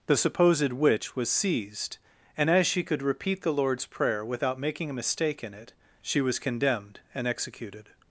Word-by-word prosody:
The - - +5
supposed 165 -7 +4
witch 130 -4 +2
was 125 -3 -1
seized, 110 - 0 0.4
and 150 +1 +2
as 180 +1 +6
she 180 - +1
could 155 -3 -2
repeat 190 +8 -2
the 160 - +1
Lord's 135 -3 0
Prayer 105 0 -1
without 130 +2 -2
making 150 +2 -3
a - - -6
mistake 150 +4 -1
in 110 -3 -8
it, 115 +6 -17 0.3
she 145 - 0
was 130 -2 0
condemned 120 -6 -1
and 125 -2 -3
executed. 110 -3 -6
135 Hz, 180 wpm, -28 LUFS, 120-150 Hz, 0.4 s, as